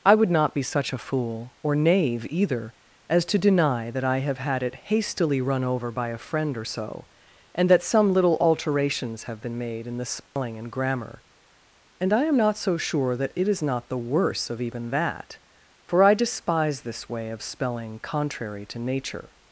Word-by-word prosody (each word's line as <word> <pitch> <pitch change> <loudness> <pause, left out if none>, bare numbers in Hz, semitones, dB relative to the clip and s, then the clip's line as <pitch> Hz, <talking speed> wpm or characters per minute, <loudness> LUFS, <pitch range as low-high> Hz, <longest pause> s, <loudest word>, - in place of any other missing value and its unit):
I 200 +2 +10
would 220 -3 +3
not 155 -3 +3
be 140 - 0
such 140 +1 -1
a - - -2
fool, 120 -1 -4
or 150 -1 +1
knave 150 -7 +3
either, 130 - -1 0.4
as 170 +1 +4
to 205 +4 +2
deny 150 - +3
that 130 +2 -3
I 130 0 +2
have 135 -1 -2
had 130 -1 -2
it 125 - -3
hastily 180 -10 0
run 130 0 0
over 125 -1 -2
by 120 +1 -3
a 115 - -5
friend 155 +1 -3
or 110 - -7
so, 110 -1 -7 0.5
and 180 +1 +2
that 180 - +8
some 210 -4 +4
little 180 -3 +4
alterations 140 -7 +1
have 115 -2 -9
been 120 -1 -6
made 115 -1 -6
in 120 0 -6
the 125 - -5
spelling 120 -1 -4
and 115 +2 -10
grammar; 130 -2 -4 0.8
and 185 +3 +2
I 255 +7 +4
am 300 -4 +3
not 215 -2 +3
so 185 -5 0
sure 135 -6 0
that 135 +1 -3
it 185 +3 0
is 205 -2 +2
not 125 -5 -2
the 130 - -4
worse 120 0 0
of 120 +1 -6
even 120 -1 -6
that, - - -3 0.5
for 180 +2 +6
I 200 +1 +9
despise 160 - 0
this 115 -1 -8
way 115 -1 -6
of 110 -1 -9
spelling 115 -4 -4
contrary 115 -8 -5
to 120 - -10
nature. 130 +3 -5
135 Hz, 195 wpm, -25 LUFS, 120-170 Hz, 0.8 s, I